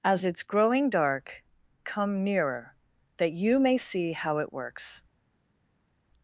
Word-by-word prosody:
As 190 -1 +5
it's 175 -2 0
growing 235 +7 +3
dark, 145 - -1 0.4
come 200 -2 -2
nearer 145 -12 -2 0.4
that 165 -2 0
you 220 +10 +2
may 255 -1 +4
see 175 -7 +1
how 155 -1 -3
it 150 - -4
works." - - -4
190 Hz, 125 wpm, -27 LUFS, 160-210 Hz, 0.4 s, As